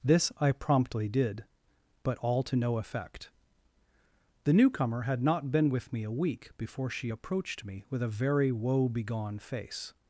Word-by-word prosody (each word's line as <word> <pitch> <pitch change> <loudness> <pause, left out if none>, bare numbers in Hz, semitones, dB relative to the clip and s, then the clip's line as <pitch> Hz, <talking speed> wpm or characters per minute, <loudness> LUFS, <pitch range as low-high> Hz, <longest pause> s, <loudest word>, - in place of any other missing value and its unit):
"This 160 +6 +6
I 145 -2 +5
promptly 125 -6 +1
did, 110 -2 0 0.6
but 130 -2 -1
all 120 +2 +1
to 130 - -3
no 120 -1 +2
effect. 110 - -8 1.1
The 145 - +5
newcomer 135 - +5
had 130 0 -1
not 150 -2 +2
been 155 -1 +5
with 130 +1 -3
me 115 -3 -4
a 110 - -6
week 150 +1 -3
before 130 +3 -5
she 120 +1 -4
approached 120 - -5
me 95 0 -11
with 130 -2 -3
a 120 - 0
very 135 +5 +2
woe 130 +3 +2
begone 110 -3 -4
face. 100 - -8
125 Hz, 165 wpm, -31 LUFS, 115-140 Hz, 1.1 s, This